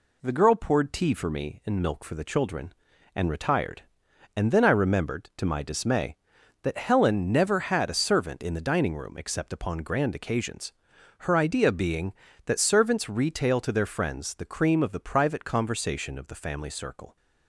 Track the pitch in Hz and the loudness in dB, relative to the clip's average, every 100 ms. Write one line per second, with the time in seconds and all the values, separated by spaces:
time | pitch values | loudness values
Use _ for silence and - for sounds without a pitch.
0 | _ _ 127 127 220 226 - 147 143 - | _ _ -4 6 6 6 4 2 2 0
1 | 175 120 87 76 73 - - 101 87 71 | 0 2 0 -2 -6 -8 -4 0 0 -2
2 | - 80 76 147 117 76 76 _ _ _ | -8 -8 -2 0 0 -4 -10 _ _ _
3 | _ - 87 73 - 131 67 - _ _ | _ -2 0 0 0 0 -2 -10 _ _
4 | _ _ - - 107 190 233 110 95 98 | _ _ -10 -2 2 4 6 4 4 2
5 | 80 71 - - 92 76 73 76 113 123 | 0 -6 -12 -4 -2 -2 -4 -4 0 0
6 | 67 - _ _ _ _ 135 - - 254 | -2 -10 _ _ _ _ -6 -6 2 4
7 | 156 104 90 127 190 190 - 180 85 82 | 4 2 2 2 2 0 -2 -2 0 -2
8 | - 196 85 67 87 82 85 170 117 76 | 2 0 0 -8 -6 -4 0 0 0 -2
9 | 53 - - - - 87 - 82 80 104 | -8 -12 -8 -8 -6 -6 -4 -4 -4 -2
10 | 139 - - 120 - - - _ _ _ | -2 -4 -4 -4 -4 -10 -16 _ _ _
11 | - _ - 170 160 254 185 90 90 80 | -20 _ 0 2 2 4 2 2 -2 -2
12 | 95 - - - - 117 - 208 226 233 | -4 -8 -20 -14 -4 0 4 4 4 0
13 | - 104 147 - 131 127 - 107 101 - | -2 -2 -2 0 0 0 0 0 0 -2
14 | 82 65 - - - - 160 165 123 95 | -4 -4 -10 -10 -12 0 2 4 2 -2
15 | - 139 151 151 - 117 110 117 - 71 | -2 2 2 -2 -2 -2 0 -2 -2 -4
16 | - 67 65 - 82 73 76 - 69 - | -6 -10 -12 -10 -8 -6 -8 -10 -12 -12
17 | - _ _ _ | -20 _ _ _